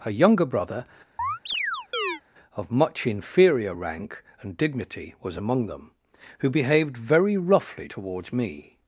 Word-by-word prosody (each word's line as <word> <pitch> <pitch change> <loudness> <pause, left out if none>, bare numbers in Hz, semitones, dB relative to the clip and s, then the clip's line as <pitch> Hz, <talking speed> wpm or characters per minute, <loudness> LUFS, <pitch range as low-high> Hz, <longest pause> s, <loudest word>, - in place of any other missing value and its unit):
A 110 - -4
younger 185 - +6
brother, - - -4 1.7
of 105 +1 -9
much 130 +1 +1
inferior 120 - +3
rank 85 -2 -9 0.2
and 95 -3 -12
dignity, 145 -7 -4
was - - -8
among 120 +2 -1
them, - - -14 0.5
who 135 - +1
behaved 150 -1 +2
very 165 - +3
roughly 190 -1 +1
towards 95 -2 -10
me. 110 -12 -5
125 Hz, 120 wpm, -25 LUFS, 100-160 Hz, 1.7 s, younger